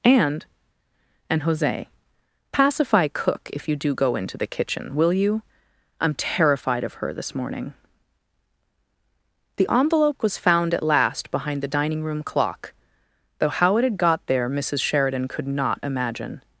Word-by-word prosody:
And, 200 - +5 0.8
and, 160 -2 +1
Jose, 160 0 0 0.6
pacify 275 - +4
cook - - -3
if 145 +2 -7
you 150 - +2
do 145 0 -1
go 135 -2 +1
into 95 - -5
the - - -3
kitchen, 135 - -4
will 165 +3 +4
you? 205 +3 +1 0.6
I'm 160 -2 +1
terrified 135 -5 +1
of - - -6
her - - -5
this - - -7
morning." - - -6 1.8
The 190 - +3
envelope 295 +1 +3
was 210 -2 0
found 170 -1 +3
at - - +1
last 155 -1 +2
behind 140 +1 -3
the 140 - -3
dining 150 +3 -1
room 155 -1 -4
clock, - - -2 0.6
though 150 - +2
how 180 +7 +3
it 235 - +3
had 250 -6 +1
got 170 -3 +2
there 125 -2 0
Missus 140 0 -2
Sheridan 135 -3 +1
could 135 - -6
not 140 -1 -1
imagine. 125 -4 -4
155 Hz, 150 wpm, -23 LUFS, 140-190 Hz, 1.8 s, And